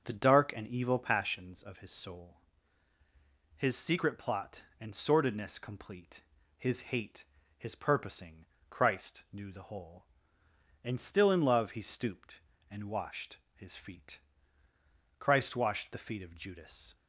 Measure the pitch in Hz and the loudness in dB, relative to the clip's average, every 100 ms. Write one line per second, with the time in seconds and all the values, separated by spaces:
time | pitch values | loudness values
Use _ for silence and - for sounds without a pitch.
0 | - 104 135 139 143 - 110 123 123 127 | -8 2 8 8 6 -6 -4 -2 2 0
1 | - 110 98 - 92 90 101 95 98 - | 2 0 0 -6 -10 -14 -16 -16 -14 -12
2 | - 87 87 82 _ _ _ _ _ _ | -12 -14 -16 -20 _ _ _ _ _ _
3 | _ _ _ _ _ - 135 123 - 175 | _ _ _ _ _ -2 -2 0 0 2
4 | 156 117 - 104 - - - _ 110 104 | 0 -2 -4 -4 -4 -16 -20 _ -12 -6
5 | - 156 135 104 101 - - 101 - 90 | 4 4 4 -2 -8 -10 -12 -14 -12 -14
6 | 87 - _ _ _ _ 127 120 - 123 | -16 -20 _ _ _ _ -2 -2 -2 -4
7 | 104 - - _ _ _ 113 - - 143 | -4 -14 -20 _ _ _ -12 -4 2 2
8 | 98 - 85 80 80 _ _ - 123 95 | 0 -12 -14 -18 -20 _ _ 2 4 4
9 | - - _ 101 101 95 92 104 82 90 | -10 -14 _ -12 -10 -12 -12 -12 -12 -20
10 | _ _ _ _ _ _ _ _ 120 123 | _ _ _ _ _ _ _ _ -4 -4
11 | - 196 202 185 143 120 107 113 - - | 2 6 8 8 6 6 4 -6 -8 -2
12 | 117 87 - - _ _ _ 104 104 107 | -2 -4 -18 -20 _ _ _ -10 -4 -4
13 | 87 - - - _ _ 95 - - 87 | -4 -10 -12 -16 _ _ -16 -14 -14 -16
14 | - - _ _ _ _ _ _ _ _ | -18 -20 _ _ _ _ _ _ _ _
15 | _ _ - 139 - 123 110 107 - - | _ _ 4 4 4 0 0 -2 -8 -12
16 | - 107 90 82 101 85 80 - - - | -8 -8 -10 -12 -12 -12 -14 -16 -16 -18